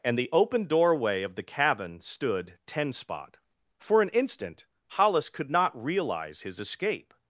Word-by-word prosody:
And 120 -1 +1
the 125 0 0
open 215 +7 +3
doorway 160 - +3
of 100 -2 -7
the - - -7
cabin 85 -1 0
stood 90 -1 -5
Ten 150 -3 -3
Spot. - - -10 0.4
For 220 +1 +4
an 200 - 0
instant 240 0 -2 0.3
Hollis 155 -7 +3
could 140 - -8
not 175 -3 +3
realize 80 - -3
his 95 0 -11
escape. 105 - -4
150 Hz, 155 wpm, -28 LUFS, -, 0.4 s, For